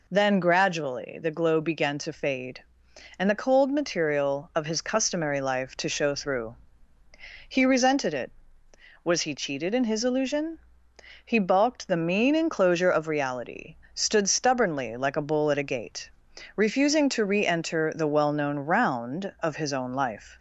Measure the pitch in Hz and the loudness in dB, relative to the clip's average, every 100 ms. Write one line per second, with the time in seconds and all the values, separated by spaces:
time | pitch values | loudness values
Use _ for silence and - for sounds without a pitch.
0 | _ 185 208 202 175 175 196 165 147 123 | _ 2 4 4 4 4 4 0 -6 -6
1 | - - 160 156 165 160 156 156 147 143 | -10 -6 -6 0 2 2 0 -2 -2 -2
2 | - - 151 131 127 123 _ _ _ - | -8 -6 -4 -4 -10 -14 _ _ _ -20
3 | - - 190 208 262 262 277 285 277 185 | -20 -2 0 0 4 4 4 0 -2 -2
4 | 156 147 139 139 143 165 151 160 - 220 | 0 2 0 -2 -4 -4 -4 -6 -2 -2
5 | 214 185 151 143 135 127 131 - 160 - | 0 -2 -2 -2 -2 -2 -4 -8 -6 -2
6 | 147 139 143 131 110 - - _ - _ | -2 -2 -4 -4 -6 -12 -20 _ -20 _
7 | - - - - - - 262 262 254 269 | -20 -20 -20 -20 -4 2 4 4 4 2
8 | 190 143 107 - - - _ - - - | 0 -4 -8 -12 -20 -20 _ -20 -20 -8
9 | 165 170 160 139 - 139 170 247 226 220 | -2 0 -2 -6 -6 -4 -2 0 0 0
10 | 247 254 262 294 320 320 - - _ - | 0 0 0 -2 -4 -8 -18 -20 _ -20
11 | - - - 226 180 190 233 - - 175 | -20 -20 -2 0 4 4 4 -2 -2 0
12 | 165 190 254 311 330 - 185 170 180 160 | 2 2 2 2 0 2 2 4 4 2
13 | 160 151 131 127 113 - - - - - | 0 -2 -2 -6 -10 -14 -18 -20 -16 -6
14 | - 214 196 - 247 254 202 143 120 117 | 0 2 2 2 2 4 2 0 -4 -2
15 | 139 156 147 151 151 143 143 131 95 - | -2 -2 0 0 2 0 0 -6 -6 -14
16 | - _ _ - - - 214 262 285 302 | -16 _ _ -20 -10 0 0 2 2 4
17 | 285 247 202 208 175 170 160 165 156 151 | 2 2 0 2 2 0 -2 -2 -2 0
18 | 156 147 147 147 143 147 139 196 220 127 | 2 2 2 0 -2 -4 0 2 2 -2
19 | 120 156 196 - 165 147 151 135 127 131 | -4 -8 -8 -4 -6 -4 -4 -4 -4 -2
20 | 131 101 - - | -2 -4 -16 -20